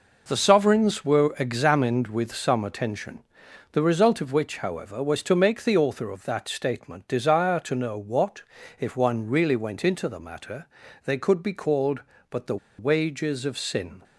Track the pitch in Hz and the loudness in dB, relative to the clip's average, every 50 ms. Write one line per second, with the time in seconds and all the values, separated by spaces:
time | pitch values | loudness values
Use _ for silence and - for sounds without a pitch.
0 | _ _ _ _ _ - 143 - - - 196 208 202 208 214 220 220 208 - - | _ _ _ _ _ -6 -4 0 6 6 6 8 8 6 6 6 4 2 0 0
1 | - 139 147 147 147 151 147 - 139 123 117 117 139 156 151 143 127 120 117 127 | 0 4 4 6 4 4 2 -2 -4 -2 -2 2 2 4 4 4 4 2 2 0
2 | 120 104 107 117 117 113 - - - - 127 113 101 101 - - 127 110 104 104 | 0 0 -2 -4 -4 -4 -6 -4 0 0 0 0 0 -6 -4 -4 -6 -4 -4 -8
3 | - - - - _ _ _ _ - - - - - _ _ 156 151 170 170 160 | -10 -14 -14 -16 _ _ _ _ -20 -20 -20 -20 -20 _ _ 0 0 0 4 4
4 | 214 233 226 - 156 131 131 156 147 - - - - 98 85 80 80 95 101 117 | 4 4 4 0 -4 -2 0 -2 -2 -2 -8 -8 -6 -6 -6 -8 -10 -12 -8 -6
5 | 139 143 147 - - - 185 180 190 208 226 - - 240 214 170 151 131 - - | -2 -2 -2 -2 0 0 4 4 4 2 2 0 -2 2 2 2 2 2 -2 -6
6 | 120 104 95 95 - - 117 101 - - - - - 131 120 - - - 87 98 | -8 -8 -10 -10 -8 -6 -6 -6 -6 -8 -10 -4 -4 -4 -4 -4 -8 -16 -16 -16
7 | - - 131 123 113 156 156 165 175 185 180 160 - - 139 127 123 117 104 107 | -6 -4 -4 0 2 2 2 4 2 0 -2 -2 -2 -4 -4 -4 -4 -4 -6 -8
8 | 101 104 113 131 185 202 _ - - _ _ - - - - _ 135 107 - 127 | -8 -2 0 0 0 0 _ -20 -20 _ _ -20 -20 -20 -10 _ -8 -6 0 2
9 | 127 123 120 113 110 107 127 156 170 156 131 113 110 107 101 95 - 180 190 - | 2 2 2 0 -2 0 0 2 2 2 2 0 -2 -6 -6 -2 -2 -2 0 0
10 | - 151 107 85 82 85 82 82 - - 104 139 170 _ _ - - - - - | -6 -8 -8 -8 -12 -14 -14 -14 -12 -12 -12 -12 -14 _ _ -20 -20 -20 -20 -12
11 | _ - 139 131 - - 196 175 175 208 185 - - 156 151 139 135 139 143 131 | _ -4 -4 -2 2 2 2 2 0 -6 -8 -4 -2 0 0 2 2 0 -2 -4
12 | - _ _ _ _ _ - 123 - - 113 101 _ _ _ - 104 139 156 156 | -10 _ _ _ _ _ -10 -8 -4 -4 -6 -6 _ _ _ -6 0 0 0 2
13 | 156 160 143 - 156 151 143 127 131 143 127 - - - - 117 90 85 90 92 | 0 -2 -4 -4 -4 -4 -4 -4 -6 -6 -6 -6 -8 -4 -4 -4 -6 -6 -14 -18
14 | - _ _ | -20 _ _